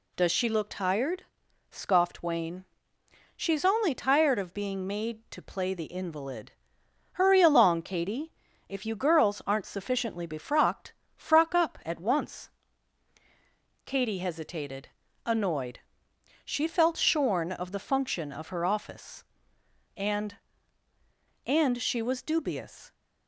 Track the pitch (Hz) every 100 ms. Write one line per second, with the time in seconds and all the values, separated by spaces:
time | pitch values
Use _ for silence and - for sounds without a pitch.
0 | _ - 170 - 233 220 202 - 185 202
1 | 277 359 - _ _ _ _ - - 180
2 | 175 - 170 170 165 180 - _ _ _
3 | _ _ _ - - 311 370 440 415 254
4 | 262 285 311 226 175 - 202 196 190 208
5 | 226 220 _ - - - 185 180 156 180
6 | 185 151 139 120 - _ _ _ _ _
7 | _ - 381 381 339 277 196 165 165 185
8 | 170 240 320 _ _ _ _ 196 220 208
9 | 269 330 214 202 - 208 - 202 - 254
10 | 226 - 170 156 - 294 196 202 - _
11 | _ _ - 320 320 349 339 - - 170
12 | 185 285 - - - _ _ _ _ _
13 | _ _ _ _ _ _ _ _ - 269
14 | 240 190 185 165 151 170 143 135 - _
15 | _ _ - 226 202 147 127 - _ _
16 | _ _ _ _ - - 320 - 330 330
17 | - 302 269 185 165 180 180 196 - 269
18 | 262 - 147 139 160 180 175 208 - -
19 | - - _ _ _ _ _ _ _ -
20 | 202 208 208 - _ _ _ _ _ _
21 | _ _ _ _ - 302 285 240 - 240
22 | 226 254 - 320 247 143 107 - - _
23 | _ _